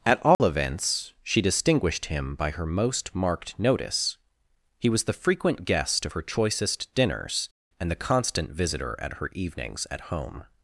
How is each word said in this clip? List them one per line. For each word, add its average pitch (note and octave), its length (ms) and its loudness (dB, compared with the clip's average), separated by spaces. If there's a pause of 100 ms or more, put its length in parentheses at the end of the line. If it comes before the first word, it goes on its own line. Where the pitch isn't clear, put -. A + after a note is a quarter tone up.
At A#2+ 220 6
all D#3+ 200 6
events, D2 680 0 (100)
she - 180 2
distinguished F#2+ 640 2
him C#2 280 -4
by D2+ 180 -2
her E2 140 -6
most G2+ 480 -2
marked - 460 -2
notice. G2+ 580 0 (640)
He B2 100 2
was A2 140 2
the - 180 -4
frequent F3+ 420 0
guest - 440 0
of - 80 -4
her E2 80 -4
choicest - 760 -2
dinners, F#2 540 0 (320)
and E2+ 100 0
the E2+ 60 -2
constant B2 540 0
visitor C#2+ 480 -2
at - 160 -6
her - 180 -6
evenings C#2+ 580 -6
at - 100 -6
home. C2 440 -6 (180)